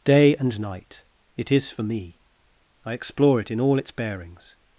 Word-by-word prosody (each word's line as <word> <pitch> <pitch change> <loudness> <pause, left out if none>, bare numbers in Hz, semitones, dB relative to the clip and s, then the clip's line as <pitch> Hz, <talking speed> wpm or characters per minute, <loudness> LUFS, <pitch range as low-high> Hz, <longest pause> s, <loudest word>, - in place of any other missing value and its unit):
Day 145 +1 +7
and 125 -5 -2
night 100 -3 -11 0.3
it - - -6
is 140 0 +3
for 115 - -8
me. 105 -6 -6 0.7
I 110 - -7
explore 135 +1 +2
it 105 - -8
in 110 +2 -2
all 135 +1 +4
its 135 - -4
bearings. 95 -7 -9
115 Hz, 175 wpm, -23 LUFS, 105-135 Hz, 0.7 s, Day